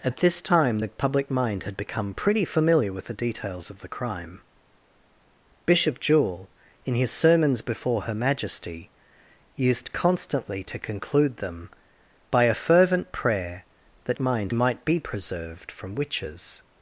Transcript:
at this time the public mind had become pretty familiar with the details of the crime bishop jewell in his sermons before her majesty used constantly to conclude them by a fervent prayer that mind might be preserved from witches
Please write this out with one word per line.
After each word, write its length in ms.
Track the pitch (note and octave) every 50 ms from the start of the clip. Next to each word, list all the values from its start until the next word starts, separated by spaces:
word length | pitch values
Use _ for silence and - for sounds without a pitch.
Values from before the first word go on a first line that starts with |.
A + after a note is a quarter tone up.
| -
at 140 | B2+ B2
this 240 | - - F3+ - -
time 380 | - - F3+ E3+ D3+ B2+ A2
the 100 | G#2+ A2
public 420 | G#2 - - - C3+ C#3 C#3 C#3 -
mind 360 | C3+ B2+ B2+ A2+ G#2 F#2+ -
had 100 | G#2 F#2+
become 380 | - G2+ - - A#2 G2+ G2+ F#2+
pretty 320 | - - G3+ G#3+ A3+ F#3
familiar 480 | - - D#3+ D#3 D#3+ E3+ D3+ A2+ G2 F#2+
with 120 | F#2+ -
the 140 | - A2 -
details 500 | A#2+ A#2+ A2 - - G2+ F#2 F2 E2+ -
of 100 | G2 -
the 100 | - -
crime 540 | - - B2+ A#2+ G2+ F2 E2+ E2+ F2+ - _ _ _ _ _ _ _ _ _ _ _ _ _ _ _ _ _ _ _ _ _ _ _ _ _
bishop 340 | - F3 E3+ - D#3 C3 -
jewell 500 | - - D3+ D#3 B2+ G2 F2 F2+ F#2+ _ _ _ _ _ _ _ _
in 100 | C3 B2
his 160 | A#2 C3 -
sermons 500 | - - - D#3+ E3+ E3 D#3 D3 C3 A2+
before 420 | - - A2 - - B2+ A#2+ G#2 -
her 120 | - G#2+
majesty 760 | G#2+ A#2+ C3+ C#3 - - - - - - - E2 E2 F#2 _ _ _ _ _ _ _ _ _ _ _ _ _ _
used 360 | - C3 B2+ B2 - - -
constantly 720 | - - - F3 F#3 F3 - - - C3 - - G2+ G2 F#2
to 160 | - - -
conclude 580 | - - G#2+ G2 - - - C#3+ D3 C#3 A#2+
them 320 | - G#2 F2+ E2+ E2+ E2+ - - _ _ _ _ _ _ _ _ _ _ _
by 140 | - B2 A#2+
a 100 | A#2 A2
fervent 560 | - - - E3 F3+ F#3 F3 F3+ F3 - -
prayer 540 | - - - B2+ G#2+ G2 F2+ F2 F2 F#2+ - _ _ _ _ _ _ _ _
that 140 | - A#2+ -
mind 360 | C3 C3 B2+ A2+ G#2 F#2
might 340 | A#2 A#2 B2 B2+ A#2+ - _
be 140 | - E3 E3+
preserved 720 | - - - G2+ - - F#2 E2+ E2 E2 E2 E2 - -
from 220 | - - - F#2+ G2+
witches 720 | B2+ D3 - - - - D#2 D2+ F2 - - - - _ _ _ _